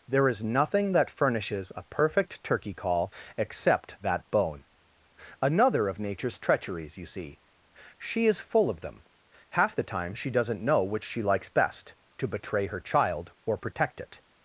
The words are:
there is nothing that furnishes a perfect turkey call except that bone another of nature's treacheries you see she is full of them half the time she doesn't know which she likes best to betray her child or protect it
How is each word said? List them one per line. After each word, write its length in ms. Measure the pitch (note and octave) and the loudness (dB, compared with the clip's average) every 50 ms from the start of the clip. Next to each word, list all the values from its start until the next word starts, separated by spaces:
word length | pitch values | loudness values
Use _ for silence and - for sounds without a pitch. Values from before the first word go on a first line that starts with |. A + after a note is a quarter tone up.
| _ | _
there 200 | - B2+ C3+ C#3 | 2 2 4 4
is 160 | C3+ A#2 G2+ A2 | 4 2 0 -2
nothing 500 | A2 A#2 C3+ D3 - - G3+ G3+ G3 F#3 | 0 2 2 2 2 2 0 0 4 4
that 180 | E3 C#3 - | 2 2 2
furnishes 600 | - - D3 C3+ A#2+ A2 G#2 - A2 G2 F#2+ - - | 2 2 2 2 2 0 -2 -2 -4 -4 -6 -8 -12
a 80 | - - | -14 -14
perfect 600 | _ - - D3+ D#3 - - - - - - - | _ 0 2 2 2 2 0 0 0 -8 -14 -2
turkey 300 | - C3 G#2+ - G#2 F#2 | 0 0 0 0 -8 -10
call 400 | - - F#2 F2 E2+ F2+ G2 - - - - - | -4 -2 0 2 2 0 -2 -4 -16 -18 -12 -4
except 600 | - G#2+ - - - - F3+ B2+ - - - - _ | -4 -4 -4 -4 0 2 4 2 2 0 -12 -16 _
that 280 | - G2 F2 E2+ - _ | -2 -2 -2 -2 -2 _
bone 340 | - G#2+ F#2+ D#2+ D2+ C#2 - _ _ _ _ _ _ _ _ _ _ - - - - _ | 2 2 2 0 -4 -8 -16 _ _ _ _ _ _ _ _ _ _ -20 -20 -20 -6 _
another 480 | - C#3+ D#3 F#3 A#3+ C4+ F3+ B2+ G#2+ G2 | 0 0 4 4 4 4 4 2 0 0
of 100 | F2+ F#2+ | -2 -4
nature's 400 | G#2+ G2+ G2+ - - B2 - - | -6 -6 -6 -4 -4 -6 -6 -2
treacheries 560 | - - D#3+ B2 - - F#2+ E2 D#2+ D2 - | 2 2 2 2 0 -8 -8 -8 -8 -10 -10
you 100 | F#2 F2 | -12 -12
see 320 | - - G2 E2+ D2 C#2+ _ _ _ _ _ _ _ _ - - - - | -10 -8 -10 -10 -10 -12 _ _ _ _ _ _ _ _ -20 -20 -20 -18
she 280 | _ - - - A3+ A3+ | _ -10 -4 -2 2 2
is 140 | A3 G#3 - | 4 2 2
full 300 | - - - A3+ G3 B2+ | -4 2 2 4 4 4
of 100 | F#2 D#2 | 0 -4
them 240 | - D2 A1 G#1 _ _ _ _ _ _ _ - _ _ | -8 -12 -12 -14 _ _ _ _ _ _ _ -20 _ _
half 260 | - F3 F#3+ G#3+ - | 2 2 2 2 2
the 80 | - | -4
time 320 | - - - F2+ F2 F2 G#2 | -4 -2 -4 -4 -4 -4 -6
she 160 | - - C3+ | -4 -6 0
doesn't 340 | A2+ B2 A#2 A2 A2+ F2+ G#2 | 0 0 2 2 -2 -2 0
know 200 | C3 D#3 A#2 F#2+ | 2 2 2 2
which 200 | G2 G#2 A2 | 0 -2 -4
she 200 | - - - A#2+ | -2 -2 -2 0
likes 260 | G#2 G2 G2 F#2+ - - | 2 2 2 2 0 0
best 480 | _ D3 A2 - - - - - - _ _ _ _ - | _ 2 2 2 -2 -10 -14 -16 -20 _ _ _ _ -6
to 100 | - G#2+ | -4 -4
betray 380 | F#2 G2+ - - - G#2 G2+ | -4 -6 -4 -2 0 0 0
her 140 | F2+ G#2 F#2 | -2 -6 -8
child 520 | - - - D3 B2 F#2+ E2+ D#2 F2 - - _ _ | -6 2 2 2 4 2 0 -4 -6 -10 -16 _ _
or 100 | - G#2+ | -4 -4
protect 460 | - - A#2+ - - D#3 - _ - | -2 -4 -8 -2 -2 -2 -2 _ -12
it 180 | - _ - - _ _ _ _ | -14 _ -16 -20 _ _ _ _